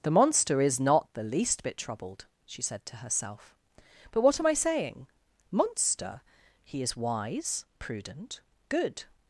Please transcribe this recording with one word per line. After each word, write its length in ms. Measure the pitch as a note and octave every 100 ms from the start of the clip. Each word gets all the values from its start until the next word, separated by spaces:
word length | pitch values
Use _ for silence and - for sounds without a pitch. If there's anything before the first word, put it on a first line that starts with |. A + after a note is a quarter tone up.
"The 80 | D#3
monster 500 | E3+ C#4+ D4+ - C3+
is 180 | C#3 B2+
not 340 | C3+ D3+ -
the 100 | -
least 400 | A2 C#3 - -
bit 160 | B2+ -
troubled," 500 | - A2 F#2 F#2+ - _ -
she 160 | -
said 240 | - G#2+ -
to 120 | A2
herself." 580 | B2 - G#2 G#2 - _ _ - _ - -
But 100 | A3+
what 180 | B3+ C#4+
am 60 | D#4+
I 80 |
saying? 540 | D4 E4 D#4+ D3 - C3 _ _ _ _
Monster? 720 | G3 G#4+ A#4 - - F#2 A#2 _ _ _ _
He 180 | - C#3
is 140 | B2 A#2+
wise, 680 | A#2 A2+ G#2+ A3 - - - _
prudent, 640 | - A2 - C#3 A3+ - _ _ _
good. 360 | D#4 C#4 - - _